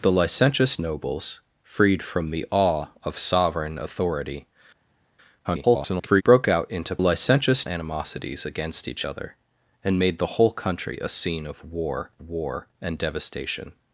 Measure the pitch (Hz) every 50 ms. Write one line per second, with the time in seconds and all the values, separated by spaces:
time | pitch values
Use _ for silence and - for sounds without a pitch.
0 | - 101 90 92 87 85 - - 127 139 139 - 131 123 - - 82 80 78 69
1 | - 73 69 78 - - - - _ _ _ _ _ - - - 104 98 98 85
2 | - - - 90 82 78 80 80 - - - 98 98 90 82 76 73 - _ _
3 | - 78 - - - - 92 92 90 85 78 82 78 78 80 76 - 80 - -
4 | 92 87 80 73 69 67 69 73 - _ _ _ _ - _ _ _ _ _ _
5 | _ _ _ _ - _ _ _ _ - 90 - - 123 120 - 71 - 92 90
6 | - - 104 95 - - 123 127 131 107 87 85 - - 110 87 82 - 95 -
7 | 92 90 85 - - - 131 139 - - - - - - 87 85 82 78 78 78
8 | 73 - - - - - 69 - - 76 71 - 80 82 - - - - 65 -
9 | - 73 69 - - - - _ _ _ _ _ _ _ _ _ _ 98 95 92
10 | 92 92 85 - 87 - - - 113 113 - - - 95 87 - - - 62 -
11 | - 85 - - - 87 82 80 76 76 71 - - 80 82 82 82 76 67 67
12 | 76 - _ _ 85 82 85 82 78 69 65 - - _ _ _ - 85 82 76
13 | 82 78 73 78 - - - 69 69 - - - - - - _ _ _